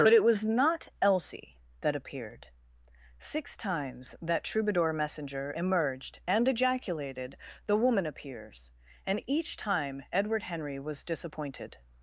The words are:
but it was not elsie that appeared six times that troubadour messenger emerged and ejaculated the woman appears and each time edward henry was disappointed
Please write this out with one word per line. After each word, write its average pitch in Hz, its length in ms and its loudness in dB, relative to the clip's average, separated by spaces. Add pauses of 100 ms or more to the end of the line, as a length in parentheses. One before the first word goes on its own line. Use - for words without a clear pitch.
but 220 100 10
it 214 100 8
was 214 200 4
not 254 440 2 (120)
elsie - 600 2 (220)
that 147 140 0
appeared 135 520 -8 (720)
six - 360 -6
times 135 680 -2
that 165 200 0
troubadour 180 500 2
messenger 143 600 -2
emerged 165 720 0
and 220 220 2
ejaculated 180 880 -2 (320)
the 202 80 4
woman 220 320 4
appears 117 640 -8 (340)
and 202 220 0
each 311 300 0
time 143 560 -2
edward 208 300 0
henry 151 360 -4
was 143 240 -4
disappointed 147 760 -6 (260)